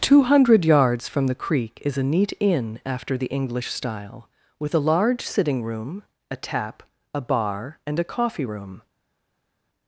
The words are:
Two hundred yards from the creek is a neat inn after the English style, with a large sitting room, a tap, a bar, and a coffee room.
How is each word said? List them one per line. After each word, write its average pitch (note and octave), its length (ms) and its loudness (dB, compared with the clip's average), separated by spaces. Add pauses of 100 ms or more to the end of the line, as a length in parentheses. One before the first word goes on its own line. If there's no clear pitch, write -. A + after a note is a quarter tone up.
Two C#4+ 220 6
hundred B3 420 6
yards C3+ 420 4
from C3+ 200 0
the B2+ 80 0
creek B2 500 -4
is C#3+ 100 -2
a C#3 60 -2
neat E3 380 0
inn B2+ 440 0
after C3 360 -4
the B2+ 120 -4
English B2 400 -4
style, G#2+ 560 -8 (300)
with D3 160 -4
a E3 60 2
large F3+ 420 2
sitting D3 400 -2
room, A2+ 420 -6 (280)
a C3 40 -6
tap, A2+ 460 -6 (320)
a C#3+ 80 -4
bar, A2+ 640 -4
and D3+ 140 -4
a E3+ 100 -4
coffee A#3 360 -2
room. G#2 400 -8 (1040)